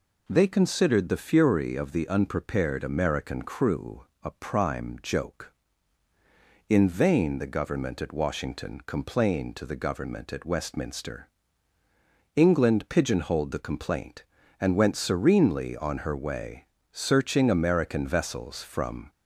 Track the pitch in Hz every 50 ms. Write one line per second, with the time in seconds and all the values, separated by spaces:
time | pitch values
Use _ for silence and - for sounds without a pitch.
0 | _ _ _ _ _ - - 156 196 190 - 202 185 - - - 190 160 120 101
1 | 90 87 92 - - - - 160 160 139 101 80 67 62 64 67 73 69 73 85
2 | 80 - 95 101 101 - - 85 - - - 104 85 76 67 67 67 65 69 78
3 | 92 82 76 71 - - 67 64 62 - - - 143 113 85 - 52 58 53 58
4 | - _ _ _ _ - _ _ - - - 104 98 80 65 62 58 60 60 -
5 | - - - 80 64 - _ _ - - _ _ _ _ _ _ _ _ _ _
6 | _ _ _ _ _ _ _ _ _ _ _ _ _ _ 110 101 101 92 85 95
7 | 143 190 180 123 85 73 69 65 71 69 64 78 73 - 76 69 65 64 64 -
8 | 76 - - 73 76 71 69 - - 67 65 - - 50 57 - - - - 73
9 | 69 - - 123 113 101 90 71 62 60 58 - 73 65 73 65 - 76 69 -
10 | 67 65 58 52 62 - - - - 78 87 78 - - - 73 64 58 - -
11 | - - 57 - - _ _ _ _ _ _ _ _ _ _ _ _ _ _ _
12 | _ _ _ _ _ _ _ 143 160 185 180 147 123 117 113 104 - _ - 180
13 | 139 - 110 90 76 - 87 78 76 71 71 76 - - 76 73 - - 87 65
14 | - - _ - _ _ _ _ _ _ _ _ 98 95 90 95 107 101 78 -
15 | - - 95 87 101 160 202 208 160 104 76 69 64 62 62 60 78 73 71 65
16 | - 80 73 67 67 76 67 62 55 57 55 64 _ _ _ _ _ _ _ -
17 | - - 139 135 131 - - 147 131 123 98 85 82 87 87 85 78 - - 76
18 | 69 65 87 82 - - - 58 57 71 - - - - - - 67 60 58 60
19 | 62 69 _ _ _